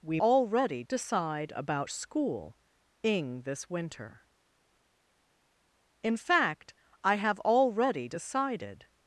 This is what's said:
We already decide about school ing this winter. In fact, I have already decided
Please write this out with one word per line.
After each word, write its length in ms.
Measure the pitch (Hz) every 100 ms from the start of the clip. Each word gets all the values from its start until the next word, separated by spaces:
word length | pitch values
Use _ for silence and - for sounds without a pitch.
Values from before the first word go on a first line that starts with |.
We 160 | 160 160
already 640 | 220 269 233 226 262 131 120
decide 640 | 254 - 208 160 151 151
about 360 | - 147 143
school 720 | 139 - - 302 269 117 80 - _ _ _ _
ing 380 | 220 202 135 123
this 280 | 131 139 -
winter. 600 | 175 170 - 110 104 _ _ _ _ _ _ _ _ _ _ _ _ _ _ _ _ _ _
In 140 | 220 226
fact, 580 | - 349 202 151 - _ _ _
I 120 | 190 208
have 260 | 214 202
already 680 | - 240 262 208 262 156
decided 840 | 120 170 - 269 269 214 101 101 - _